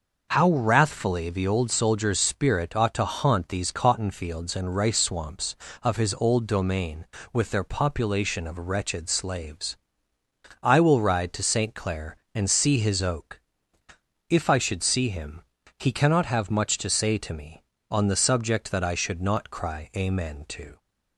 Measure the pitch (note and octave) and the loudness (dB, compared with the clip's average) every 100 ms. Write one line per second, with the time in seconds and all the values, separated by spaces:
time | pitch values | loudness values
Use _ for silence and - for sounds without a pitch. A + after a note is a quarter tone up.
0 | _ _ _ C3+ F3+ D3+ A2 B2 D3+ - | _ _ _ 2 4 4 4 4 4 0
1 | G#2 F2+ E2 F2+ F#2+ G#2+ A#2+ - A2+ G#2+ | -2 -2 -4 -2 0 0 0 0 2 2
2 | G#2+ F#2+ - - C#3 F#2 E2+ A2 A2+ - | 0 0 0 0 0 2 0 0 0 0
3 | G2+ - D3 G#2 F2 F#2 F2+ - B2 - | -4 0 2 2 0 -4 -4 2 2 2
4 | G#2 - E2+ E2 E2+ F#2+ F#2 F#2 A2 A2 | -2 -4 -8 -6 -6 -4 -2 0 0 0
5 | - F2 D#2 - - - - - B2 A2+ | -2 -2 -6 -6 -8 -8 -18 -4 -2 0
6 | A2 - A#2 B2 A2 G2+ F#2 F#2+ E2+ D#2 | -2 0 2 2 2 0 0 -2 -4 -8
7 | - - - A#2+ A2 G#2 F2+ - C#3+ - | -16 -18 -4 -2 0 -2 -4 -2 0 0
8 | A2 G2+ G#2 - E2 E2+ F2 G2 - F2 | 0 0 0 -4 -8 -8 -4 -4 -4 -8
9 | D#2+ - F#2+ F2+ D#2 C#2+ - - _ _ | -4 -4 -4 -8 -8 -10 -10 -10 _ _
10 | _ _ _ _ - - B2 C#3 E3+ C3+ | _ _ _ _ -20 -6 4 4 6 4
11 | G#2 F2+ F2+ - - A#2 A2 - - D#2+ | 4 0 -2 -4 -2 0 -2 -6 -8 -6
12 | D#2 - _ A2 G2 - D3 C#3 G#2 F#2+ | -10 -14 _ -2 0 2 2 2 2 0
13 | F#2 D#2+ _ - _ _ _ _ _ - | -2 -2 _ -20 _ _ _ _ _ -20
14 | _ _ _ E3 - C#3 - F2+ - C3 | _ _ _ 2 4 2 2 -2 0 0
15 | B2+ F2+ D2 E2 _ _ _ _ - - | 0 -4 -8 -12 _ _ _ _ -2 4
16 | C#3+ E3 - A#2+ F#2 G#2 G#2+ - G2+ - | 4 4 2 -2 0 0 0 -2 0 0
17 | A2 A2 - D#2+ D2 - _ _ _ G#2+ | 2 0 -4 -10 -10 -20 _ _ _ 0
18 | G2+ F#2+ - B2+ A2 A2 - G2 F2+ F2 | 2 2 2 2 2 -2 0 -2 -2 -2
19 | - F2 F#2+ G#2+ - - E2+ D#2 D#2 G2 | -4 -2 0 0 -4 -8 -6 -6 -8 -4
20 | F#2+ F#2 D#2+ D2 D2+ - - - _ _ | 0 0 -4 -10 -14 -14 -14 -20 _ _
21 | _ | _